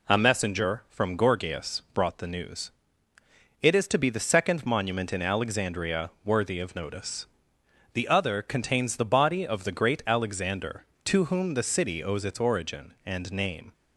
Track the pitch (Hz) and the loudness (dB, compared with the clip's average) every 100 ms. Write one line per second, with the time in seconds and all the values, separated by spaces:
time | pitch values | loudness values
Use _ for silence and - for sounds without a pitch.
0 | - 104 117 123 107 95 101 107 _ - | 4 6 6 4 0 0 -2 -2 _ -2
1 | 95 87 117 113 82 69 - - _ - | -2 4 4 4 -2 -6 -8 -10 _ 0
2 | 87 - 87 87 - - - _ _ _ | 0 -2 -8 -6 -8 -10 -12 _ _ _
3 | _ - _ _ _ _ 151 196 185 175 | _ -20 _ _ _ _ 4 4 2 2
4 | 131 110 - 170 - 160 123 110 95 92 | 2 0 4 4 4 -2 2 0 2 -2
5 | 92 92 87 107 113 104 92 87 82 82 | -2 -2 0 0 0 -2 -4 -4 -4 -4
6 | 82 _ 104 110 98 90 90 - 80 - | -4 _ 0 0 0 -6 -6 -8 -10 -10
7 | - - - _ _ _ _ _ _ 117 | -10 -12 -14 _ _ _ _ _ _ -6
8 | - 170 147 104 - 131 107 127 123 - | 2 2 2 -4 -2 -4 0 0 -2 -2
9 | 110 131 151 180 180 104 98 85 113 - | 2 4 4 0 -4 -4 -4 0 0 0
10 | - 117 110 98 92 98 85 - _ _ | 0 0 0 -4 -4 -4 -6 -12 _ _
11 | - 196 165 185 185 131 - - 139 85 | 0 2 2 -2 -2 -2 -2 -2 -2 -4
12 | - 101 101 - 120 110 80 71 69 _ | -2 -2 -4 0 0 0 -4 -10 -16 _
13 | 101 92 90 98 98 80 - _ _ | -8 -6 -4 -4 -4 -4 -16 _ _